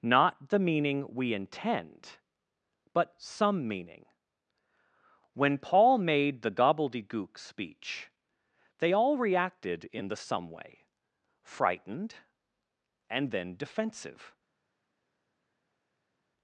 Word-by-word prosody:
Not 125 Hz, +3 st, +5 dB
the 205 Hz, -, +4 dB
meaning 145 Hz, -6 st, +1 dB
we 125 Hz, -1 st, -1 dB
intend, 110 Hz, -, -5 dB, 0.8 s
but -, -, 0 dB
some 205 Hz, -, 0 dB
meaning. 90 Hz, -6 st, -9 dB, 1.3 s
When 140 Hz, +1 st, +3 dB
Paul 215 Hz, -, +7 dB
made 145 Hz, -, +2 dB
the 115 Hz, -, -1 dB
gobbledygook 120 Hz, -, +1 dB
speech, -, -, -10 dB, 0.7 s
they 165 Hz, +2 st, +3 dB
all 240 Hz, +9 st, +4 dB
reacted 185 Hz, -, -1 dB
in -, -, -9 dB
the -, -, -5 dB
some 85 Hz, -1 st, -5 dB
way 85 Hz, -, -18 dB, 0.6 s
frightened, -, -, -2 dB, 0.9 s
and 130 Hz, +3 st, -2 dB
then 90 Hz, 0 st, -5 dB
defensive. 220 Hz, -, -7 dB
140 Hz, 90 wpm, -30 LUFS, 115-185 Hz, 1.3 s, Paul